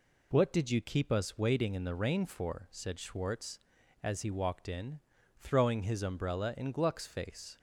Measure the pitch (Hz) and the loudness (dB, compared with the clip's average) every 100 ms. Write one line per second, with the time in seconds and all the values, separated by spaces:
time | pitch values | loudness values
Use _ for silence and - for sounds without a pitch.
0 | _ _ _ 135 190 175 127 120 - 143 | _ _ _ 4 4 2 2 0 2 0
1 | - 110 95 - 110 127 110 95 90 87 | 2 0 0 0 2 2 2 0 -2 0
2 | 110 185 180 - 85 - - - - 87 | 2 2 -2 -2 -4 -4 -10 -8 -8 -6
3 | - 98 92 117 - - _ _ _ _ | -8 -4 -2 -2 -6 -12 _ _ _ _
4 | 107 104 110 95 92 90 - 87 117 151 | -4 -2 -2 0 0 -2 -6 -6 -6 -10
5 | _ _ _ _ - 135 120 113 101 107 | _ _ _ _ 2 6 6 4 0 0
6 | 98 90 92 90 107 - 135 135 165 - | -2 -2 -2 0 -2 -2 -4 0 0 0
7 | - - 92 - - - | -8 -8 -8 -10 -16 -16